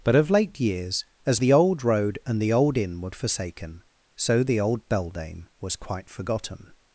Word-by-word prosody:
But 115 - +4
of 150 +1 +5
late 205 -3 +3
years, 95 -4 -2 0.2
as 130 -4 +3
the 130 +2 +4
old 165 0 +5
road 105 -3 +1
and 110 -3 -2
the 110 +1 +2
old 135 +2 +4
inn 90 -5 -4
were 95 - -7
forsaken, 85 -6 -5 0.3
so 120 +1 +3
the 130 -4 +1
old 110 +2 -2
beldame 85 -4 -5
was 95 -2 -4
quite 95 +1 -10
forgotten. - - -7
110 Hz, 180 wpm, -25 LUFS, 90-130 Hz, 0.3 s, of